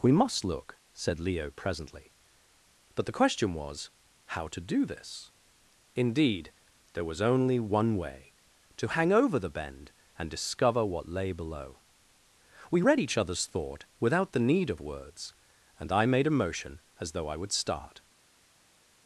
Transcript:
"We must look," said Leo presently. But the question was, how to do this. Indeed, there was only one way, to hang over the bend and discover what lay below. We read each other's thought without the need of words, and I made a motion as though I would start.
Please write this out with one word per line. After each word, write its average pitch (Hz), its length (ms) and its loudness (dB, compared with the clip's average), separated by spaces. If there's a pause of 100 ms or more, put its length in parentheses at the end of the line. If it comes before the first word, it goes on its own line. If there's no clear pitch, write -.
"We 120 100 8
must 214 320 4
look," - 360 -6 (140)
said 85 260 -2
Leo 82 320 -2
presently. 82 600 -8 (840)
But - 100 -2
the - 120 -6
question 170 360 2
was, 73 380 -8 (360)
how 82 220 -6
to - 120 -10
do 196 240 0
this. - 460 -12 (640)
Indeed, 120 580 2 (420)
there 87 120 -4
was 82 160 -4
only 127 380 4
one 107 380 2
way, 69 360 -8 (440)
to - 180 -4
hang 165 180 4
over 226 240 4
the 92 120 -2
bend 71 420 -10 (260)
and 82 120 -4
discover 117 540 0
what 85 260 -4
lay 95 220 -4
below. 80 480 -10 (920)
We 170 100 4
read 262 220 6
each 165 180 0
other's 90 300 -2
thought 71 400 -6 (140)
without 165 320 2
the 131 80 2
need 147 300 4
of 78 100 -6
words, 71 540 -12 (440)
and 80 120 -8
I 104 140 6
made 131 220 4
a 156 60 2
motion 85 480 -2 (200)
as 85 120 -8
though 80 160 -4
I 76 80 -6
would 98 160 -6
start. - 500 -4 (1040)